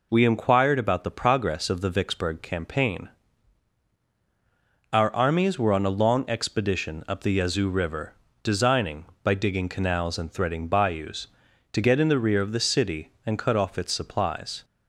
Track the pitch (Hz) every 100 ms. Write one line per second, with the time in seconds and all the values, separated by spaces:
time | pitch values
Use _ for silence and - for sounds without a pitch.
0 | _ 117 120 110 - 123 139 139 101 90
1 | - - 123 135 101 78 - 90 95 95
2 | 90 - 85 80 - 87 82 - 127 87
3 | - _ _ _ _ _ _ _ _ _
4 | _ _ _ _ _ _ _ _ _ 110
5 | 107 - 131 170 190 170 110 98 98 98
6 | 110 123 - 113 - - 101 92 - 78
7 | - 95 104 98 90 92 98 92 82 78
8 | - _ _ _ - 98 123 131 90 76
9 | - _ 101 98 104 95 90 - 92 87
10 | 85 85 82 - 87 82 82 98 98 82
11 | 78 - - _ _ _ _ - 110 131
12 | 156 143 110 101 98 113 - - 104 80
13 | - _ - 110 - 107 95 - 87 -
14 | - - 90 - - - _ _